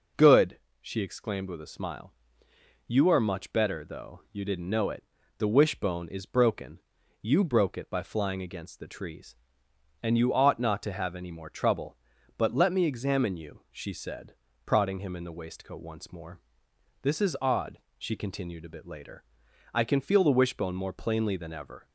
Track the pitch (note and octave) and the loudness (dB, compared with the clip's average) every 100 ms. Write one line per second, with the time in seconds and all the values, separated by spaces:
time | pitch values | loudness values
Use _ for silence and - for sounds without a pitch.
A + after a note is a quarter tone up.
0 | _ - D3+ B2 F#2 - _ _ - A#2 | _ 6 10 10 6 -2 _ _ -6 -4
1 | G2 - - G2 F#2+ E2 D2 - F#2 C2 | -4 -6 -4 -4 -4 -8 -10 -8 -6 -6
2 | - _ _ _ _ _ _ _ - A#2+ | -14 _ _ _ _ _ _ _ 0 4
3 | F3 D#3 G#2+ F#2+ - A2+ G#2+ E2 D#2+ C#2 | 6 4 2 -2 -2 0 0 -2 -8 -12
4 | A1 E2+ _ G2+ G2 F2+ F2 A2 F#2+ C#2+ | -12 -16 _ -6 -4 -4 -2 -2 -2 -4
5 | _ _ _ _ G#2+ A#2+ D3+ - G2 F2 | _ _ _ _ 2 4 4 2 -4 -4
6 | E2+ F#2+ - B2+ A#2+ - C2 E2 _ _ | -6 -10 -2 4 4 2 -14 -16 _ _
7 | _ _ A2 D#3+ E3+ A#2+ G2 - - F#2 | _ _ 0 2 4 2 2 -2 -6 -6
8 | E2+ G#2+ G2+ F#2+ F#2 F2 E2 - - - | -4 -2 -2 -4 -6 -8 -12 -14 -14 -8
9 | F2+ E2 - - _ _ _ _ _ _ | -8 -8 -18 -20 _ _ _ _ _ _
10 | A2+ A#2 B2 B2+ C#3 - A#2+ G2+ G#2+ F#2+ | 0 2 4 4 4 4 -2 -2 -4 -4
11 | F#2 F2+ F2+ E2 D#2 - A#2 F2+ D2+ _ | -4 -4 -10 -10 -12 -2 0 0 -4 _
12 | _ _ _ - A2+ A#2+ F3+ F#3 E3 B2 | _ _ _ -2 0 2 2 2 0 0
13 | C3+ C#3 A2+ F2 D2+ - _ - G2+ F#2 | 0 2 0 -2 -10 -18 _ -10 -8 -8
14 | - C2 - _ _ _ - G#2+ G2 F#2+ | -8 -10 -14 _ _ _ 0 2 2 -2
15 | F#2+ F2 F2 E2 E2 - - E2 D#2+ D#2+ | -6 -6 -8 -10 -12 -14 -14 -14 -12 -14
16 | - F2 E2 F2+ _ _ _ _ _ _ | -14 -14 -14 -16 _ _ _ _ _ _
17 | C#3 D#3 G3+ C#3+ C3+ A#2 D2 - _ _ | -4 0 -2 0 -2 -2 -4 -14 _ _
18 | - A2+ G2 - F2 E2+ D#2+ D#2+ E2+ D2+ | -6 -4 -4 -6 -8 -8 -12 -14 -12 -14
19 | - - _ _ _ _ _ A#2 A#2 C#3 | -12 -18 _ _ _ _ _ -2 2 0
20 | - G3+ E3+ B2 B2+ - F#2+ F#2 F#2+ - | 4 4 6 6 4 2 -4 -2 -4 -4
21 | A2+ A2 A2 F#2+ E2 D#2+ C#2+ B1+ _ | -2 0 0 -2 -4 -8 -10 -16 _